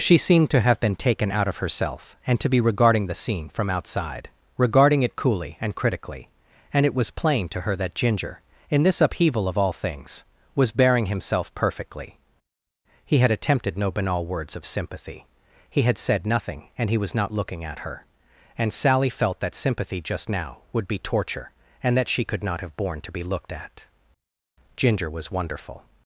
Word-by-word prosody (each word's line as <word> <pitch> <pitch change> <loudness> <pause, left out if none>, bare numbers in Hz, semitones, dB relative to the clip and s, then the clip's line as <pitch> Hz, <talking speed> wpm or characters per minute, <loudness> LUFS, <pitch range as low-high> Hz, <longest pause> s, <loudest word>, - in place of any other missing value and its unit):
She 175 - +8
seemed 165 -3 +6
to 130 - +4
have 120 0 +4
been 105 -4 +1
taken 105 -1 0
out 100 0 0
of 100 - -4
herself - - -3
and 125 -2 +2
to 145 - +2
be 130 -1 +4
regarding 115 -2 +4
the 90 - -5
scene 85 -6 0
from 105 -3 -3
outside, 90 -2 -3 0.3
regarding 135 +3 +5
it 120 - -1
coolly 105 -10 -2
and 105 -4 -3
critically; - - -4 0.4
and 145 0 +4
it 140 - -3
was 125 -3 +1
plain 145 - 0
to 90 +1 -6
her 100 +1 -2
that 95 -2 -4
Ginger, 110 -3 -1 0.3
in 145 -1 +2
this 185 +3 +4
upheaval 125 - +2
of 95 +1 -2
all 95 -2 +2
things, 80 -5 -4 0.3
was 130 -5 +3
bearing 125 -2 +4
himself 95 -1 0
perfectly. - - -5 0.9
He 145 - +3
had 125 0 +5
attempted 110 -2 0
no 100 -1 -1
banal 90 -3 -2
words 85 -4 -6
of - - -9
sympathy. - - -3 0.4
He - - +1
had - - +2
said - - +2
nothing 115 +1 -3
and 115 -3 0
he 115 - +2
was 100 -5 -2
not 105 -3 -1
looking 95 -5 -5
at 75 -2 -9
her. - - -11 0.5
And 115 -2 0
Sally 130 -2 +4
felt - - -2
that - - -3
sympathy 95 - 0
just 80 - -2
now - - -5
would - - -2
be - - -3
torture, - - -3 0.3
and 125 -1 +2
that 130 0 +1
she 120 - +2
could - - -5
not 90 -4 -4
have 85 -5 -11
borne 90 -5 -5
to - - -11
be 90 0 -7
looked 90 +1 -6
at. - - -13 0.9
Ginger 105 -11 +1
was 80 -1 -6
wonderful. 90 -3 -7
105 Hz, 190 wpm, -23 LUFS, 95-125 Hz, 0.9 s, She